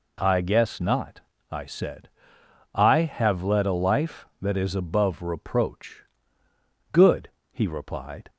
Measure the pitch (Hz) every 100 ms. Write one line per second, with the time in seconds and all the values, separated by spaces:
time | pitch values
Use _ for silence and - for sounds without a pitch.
0 | _ - 95 92 90 107 113 - 175 131
1 | 76 - _ _ _ 76 76 - 76 69
2 | - _ _ _ _ _ _ - 107 143
3 | 165 - 110 95 92 104 98 90 92 117
4 | 156 - - _ 98 95 92 95 87 101
5 | 101 78 87 85 - 120 113 - - -
6 | _ _ _ _ _ _ _ _ _ 156
7 | 185 101 - _ _ - 98 78 - 71
8 | 67 76 -